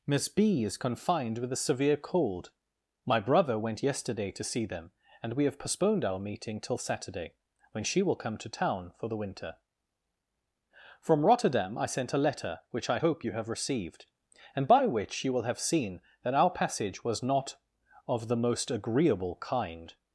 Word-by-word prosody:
Miss 145 Hz, -1 st, +2 dB
B 200 Hz, -, +3 dB
is 100 Hz, -3 st, -3 dB
confined 125 Hz, -1 st, -1 dB
with 125 Hz, +2 st, -4 dB
a 130 Hz, -, 0 dB
severe 145 Hz, -1 st, +3 dB
cold. 145 Hz, -, -1 dB, 0.6 s
My -, -, +4 dB
brother 110 Hz, -, +4 dB
went 110 Hz, -1 st, -4 dB
yesterday 115 Hz, -7 st, -1 dB
to 110 Hz, -, -8 dB
see 115 Hz, +1 st, -2 dB
them, 85 Hz, -4 st, -10 dB, 0.3 s
and 115 Hz, 0 st, -5 dB
we 145 Hz, -, +2 dB
have 140 Hz, -, 0 dB
postponed 195 Hz, 0 st, +1 dB
our 95 Hz, -1 st, 0 dB
meeting 105 Hz, +2 st, -8 dB
till -, -, -4 dB
Saturday, -, -, -6 dB, 0.4 s
when 110 Hz, -, -6 dB
she 175 Hz, -, +3 dB
will 195 Hz, -, +2 dB
come 115 Hz, -4 st, -6 dB
to -, -, -10 dB
town 90 Hz, -2 st, -3 dB
for -, -, -4 dB
the 115 Hz, -1 st, -4 dB
winter. 100 Hz, -3 st, -8 dB, 1.4 s
From 155 Hz, -2 st, +4 dB
Rotterdam 230 Hz, -3 st, +4 dB
I -, -, 0 dB
sent 130 Hz, -1 st, -3 dB
a 145 Hz, -1 st, +3 dB
letter 150 Hz, -4 st, -1 dB
which -, -, -4 dB
I -, -, +3 dB
hope 160 Hz, -7 st, +1 dB
you 115 Hz, -, -2 dB
have 115 Hz, 0 st, -5 dB
received, 110 Hz, -, -4 dB, 0.5 s
and 135 Hz, -1 st, -1 dB
by 270 Hz, -, +9 dB
which 210 Hz, -, -2 dB
you 135 Hz, -, +1 dB
will 125 Hz, -2 st, 0 dB
have 120 Hz, 0 st, -2 dB
seen 105 Hz, -, 0 dB, 0.2 s
that -, -, -1 dB
our -, -, +7 dB
passage -, -, -3 dB
was 115 Hz, -3 st, -2 dB
not 135 Hz, +1 st, 0 dB, 0.5 s
of 115 Hz, -2 st, -2 dB
the 120 Hz, -, +2 dB
most 120 Hz, 0 st, 0 dB
agreeable 105 Hz, -, +1 dB
kind. 80 Hz, 0 st, -5 dB
120 Hz, 180 wpm, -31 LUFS, 105-145 Hz, 1.4 s, by